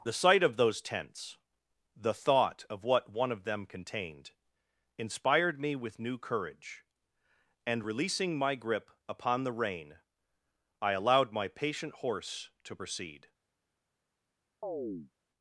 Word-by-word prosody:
The 115 Hz, -, -3 dB
sight 185 Hz, -, +8 dB
of 115 Hz, -, +4 dB
those 110 Hz, -4 st, +4 dB
tents, -, -, -7 dB, 0.6 s
the -, -, 0 dB
thought -, -, +3 dB
of 105 Hz, -1 st, -9 dB
what 125 Hz, +1 st, +3 dB
one 130 Hz, -1 st, 0 dB
of 105 Hz, -5 st, -5 dB
them 105 Hz, -2 st, -4 dB
contained, 90 Hz, -6 st, -8 dB, 0.7 s
inspired 145 Hz, -, +2 dB
me 145 Hz, 0 st, -1 dB
with 115 Hz, -5 st, -8 dB
new 120 Hz, +3 st, -4 dB
courage, -, -, -6 dB, 0.8 s
and, 115 Hz, -1 st, 0 dB
releasing 155 Hz, -, -1 dB
my 140 Hz, 0 st, +2 dB
grip 115 Hz, -3 st, -3 dB, 0.2 s
upon 125 Hz, +1 st, 0 dB
the 125 Hz, -2 st, -2 dB
rein, 85 Hz, -10 st, -4 dB, 0.8 s
I 100 Hz, -, +2 dB
allowed 125 Hz, +4 st, +5 dB
my 105 Hz, -3 st, -2 dB
patient 150 Hz, 0 st, -4 dB
horse -, -, -5 dB
to -, -, -12 dB
proceed. 75 Hz, -5 st, -8 dB
115 Hz, 125 wpm, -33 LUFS, 100-135 Hz, 0.8 s, sight